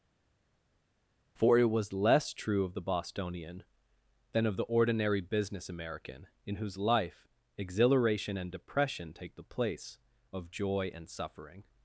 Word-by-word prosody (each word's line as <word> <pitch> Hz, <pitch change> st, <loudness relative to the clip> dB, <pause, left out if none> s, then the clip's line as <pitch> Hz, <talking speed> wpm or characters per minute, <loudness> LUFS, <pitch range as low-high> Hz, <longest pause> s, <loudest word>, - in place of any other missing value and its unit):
For 120 Hz, +1 st, +7 dB
it 120 Hz, -1 st, +6 dB
was 110 Hz, -3 st, -1 dB
less 105 Hz, +9 st, +4 dB
true 100 Hz, -3 st, 0 dB
of 90 Hz, -, -7 dB
the -, -, -6 dB
Bostonian 90 Hz, 0 st, -5 dB, 0.7 s
than 115 Hz, 0 st, +3 dB
of 100 Hz, -4 st, -1 dB
the -, -, 0 dB
ordinary 115 Hz, -3 st, +3 dB
business 100 Hz, 0 st, -3 dB
American, 85 Hz, -3 st, -10 dB, 0.2 s
in 100 Hz, -, -4 dB
whose 100 Hz, -2 st, -6 dB
life 105 Hz, -3 st, +1 dB, 0.3 s
exhilaration 105 Hz, 0 st, +3 dB
and 90 Hz, -1 st, -6 dB
depression 95 Hz, -, -2 dB
take -, -, -13 dB
the -, -, -15 dB
place -, -, -4 dB, 0.3 s
of 90 Hz, -3 st, -9 dB
joy 95 Hz, 0 st, -2 dB
and 80 Hz, -1 st, -14 dB
suffering. -, -, -10 dB
100 Hz, 135 wpm, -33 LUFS, 90-110 Hz, 0.7 s, For